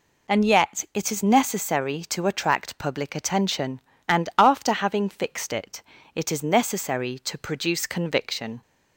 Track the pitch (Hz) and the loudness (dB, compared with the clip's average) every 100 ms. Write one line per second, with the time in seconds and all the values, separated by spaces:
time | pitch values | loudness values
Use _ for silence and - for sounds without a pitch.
0 | _ _ - 208 214 196 - - - 208 | _ _ 0 2 6 6 4 -4 -8 -6
1 | - 208 202 254 262 196 - 147 135 147 | -4 -2 4 4 4 -4 -2 -2 -2 -6
2 | 170 - 180 - 160 131 - - 147 139 | -6 -2 -2 0 0 0 -2 -8 -6 -6
3 | 143 151 - 196 196 - 131 131 _ _ | -6 -6 -2 0 0 -2 -6 -8 _ _
4 | - 170 165 - 226 277 - 208 202 208 | 0 0 2 6 6 6 0 0 0 0
5 | 202 - 180 - - 117 - - _ - | -2 -2 -6 -6 -6 -6 -8 -18 _ -20
6 | - - 156 151 147 208 240 196 - 127 | -10 -8 -4 -4 2 2 2 -6 -4 -4
7 | 123 127 - 151 - 147 175 170 - 180 | -4 -6 -10 -10 -8 -4 -2 -2 -4 -4
8 | 170 147 - - 113 120 _ _ _ | -2 -2 -2 -8 -8 -12 _ _ _